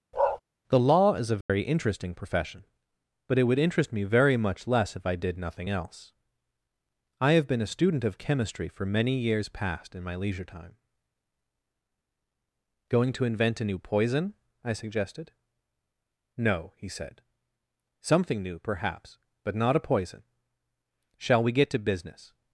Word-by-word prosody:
The 130 - +6
law 175 +11 +7
is 120 -6 -4
a 115 - +2
very 100 0 -1
interesting 110 - -2
profession, - - -4 0.6
but 130 - +2
it 130 - +6
would 125 +3 +3
interest 165 -3 +2
me 105 -3 -3
very 120 +7 +5
much 100 -5 -2
less 120 -6 +1
if 95 - -12
I 90 - 0
did 90 0 -4
nothing 90 +2 -7
else. 95 -4 -7 1.1
I 140 +5 +5
have 165 -4 +6
been 130 -4 0
a 110 - -1
student 155 - +1
of 110 -5 -1
chemistry 125 - -2
for 100 - -7
many 115 +6 +1
years 110 -4 -1
past - - -6
in 90 - -11
my 90 0 -7
leisure 95 -1 -4
time."" - - -18 2.1
Going 125 +2 +3
to 125 0 -1
invent 115 -1 +1
a - - -2
new 100 -3 -3
poison?" 130 - 0 0.3
I 115 - -2
suggested." 110 +8 -6 1.0
No," 105 -8 0
he - - -12
said." - - -11 0.8
Something 155 - +2
new, 90 -3 -8
perhaps, - - -6 0.2
but 105 0 -4
not 115 +7 +3
a 160 - -1
poison. 95 +2 -1 1.0
Shall 120 -3 +4
we 120 0 +2
get 140 +2 +4
to - - 0
business 105 -4 -5
115 Hz, 155 wpm, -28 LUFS, 100-130 Hz, 2.1 s, law